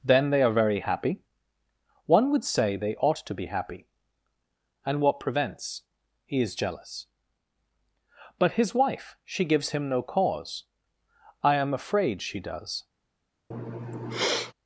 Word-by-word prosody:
"Then 130 +2 +5
they 140 -1 +5
are 120 -3 +6
very 110 -2 +3
happy?" - - -2 0.9
"One 210 - +6
would 290 -6 +2
say 100 -2 +1
they 105 +2 -3
ought - - +2
to - - -8
be - - -7
happy." - - -6 1.0
"And 140 +1 -1
what 140 0 +4
prevents?" 145 -1 -3 0.4
"He 135 - -2
is 110 -7 0
jealous." - - -6 1.3
"But 180 -2 +4
his 235 0 +1
wife 265 +1 0
she 190 - -1
gives 155 -2 +2
him 145 -2 -3
no 125 -1 0
cause." 190 -1 -1 0.8
"I 145 0 +6
am 140 -1 0
afraid 205 +10 0
she - - -5
does." - - -7
145 Hz, 130 wpm, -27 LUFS, 130-180 Hz, 1.3 s, are